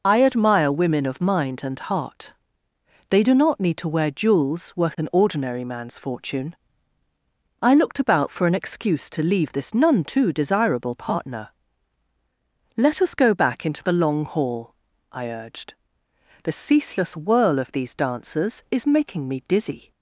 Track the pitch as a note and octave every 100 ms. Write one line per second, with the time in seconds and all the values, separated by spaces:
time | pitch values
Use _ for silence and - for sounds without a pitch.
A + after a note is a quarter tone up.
0 | G3 A3 C4 A#3+ G#3+ G3+ D3 C#3+ F3 D3+
1 | C3+ B2+ F3+ F#3 C3+ C3 C3+ C3 - F#3+
2 | B2 _ - _ _ _ _ _ _ _
3 | _ F#3+ A3 C4 D#4 - F#3 D#3+ E3 D#3+
4 | D3+ C#3+ G#3+ G3 C#3 E3+ - - E3 -
5 | D#3 F3+ G#3 D3+ C3 B2 B2 B2 A#2+ -
6 | C#3 B2 - C3+ C#3 - _ _ _ _
7 | _ _ _ _ _ _ A#3+ C#4+ E4 -
8 | B3+ E3 C#3+ - F3 F3+ - - A3 D#3
9 | - - D#3+ G3 D#3 C#3+ - A3 D#4+ A#3+
10 | D3+ C4+ A3+ D#3 C#3+ G3 A3+ B2 B2 A#2+
11 | - G3+ - A#2+ G#2+ _ _ _ _ _
12 | _ _ _ _ _ _ _ - C4+ -
13 | F4+ - B3 G3 C#3 - D#3+ D3 - F3
14 | D#3+ D3+ D3+ D#3+ C3 A#2 A2+ _ _ _
15 | _ B2+ A#2+ A2+ A2+ - - _ _ _
16 | _ _ _ _ - - - D4 - -
17 | E3+ E3 D#3+ A#3+ G#3+ C3+ B2+ C#3 B2+ -
18 | C#3 A#2+ - D#3 G3 - _ B3+ D4 D4+
19 | D4 E3 C3 C3 - F#3+ - B2+ _ _